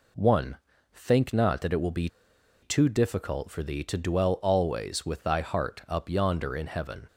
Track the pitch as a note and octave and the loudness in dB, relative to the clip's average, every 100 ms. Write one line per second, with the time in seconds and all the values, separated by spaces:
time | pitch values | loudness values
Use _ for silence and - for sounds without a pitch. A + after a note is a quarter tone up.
0 | _ - G#2 G2+ C2 C2+ _ _ _ - | _ 2 4 4 0 -12 _ _ _ -20
1 | - B2 B2+ A2+ A2+ C2 F2+ E2+ F2 F2 | 2 4 4 2 2 2 -2 0 -2 -2
2 | E2+ _ _ _ _ _ _ - D3 A2+ | -4 _ _ _ _ _ _ 2 2 4
3 | A#2 F#2+ - C#2 - - C#2+ C#2+ C#2+ F#2+ | 0 0 -4 -6 -6 -8 -6 -6 -4 -4
4 | F2 F2 F#2 F#2 G2 F#2+ E2+ A1+ G1+ - | 0 2 2 2 2 2 2 -2 -6 -8
5 | E2 D#2 - D#2+ D#2+ F#2 C2 - - E2+ | -6 -4 -2 -2 -2 -4 -4 -8 -6 -6
6 | - F2+ G2 E2+ D2 C2 D#2+ E2 D2+ G#1+ | -2 0 2 0 -4 -6 -6 -6 -8 -12
7 | A1 | -16